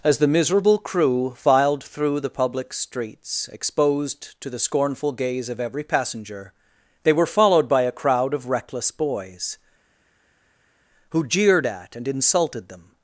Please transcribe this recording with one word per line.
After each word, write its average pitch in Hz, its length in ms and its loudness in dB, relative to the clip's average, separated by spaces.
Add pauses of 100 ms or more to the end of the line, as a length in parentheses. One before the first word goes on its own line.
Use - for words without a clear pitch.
As 147 140 2
the 147 100 4
miserable 185 520 4
crew 127 580 0
filed 139 460 4
through 147 380 -2
the 135 100 -4
public 127 420 -4
streets, - 800 -8
exposed - 880 -2
to 139 80 -10
the 120 80 -10
scornful 143 540 -2
gaze 127 360 -4
of 117 120 -8
every 123 240 -6
passenger, 104 720 -4 (500)
they 156 100 6
were 160 140 4
followed 180 420 4
by 131 140 4
a 123 80 0
crowd 131 420 0
of 127 140 -6
reckless 123 420 -4
boys, 98 680 -6 (1500)
who 160 160 -2
jeered 185 400 2
at 95 320 -8
and 120 140 -6
insulted 135 580 -2
them. 90 240 -20 (120)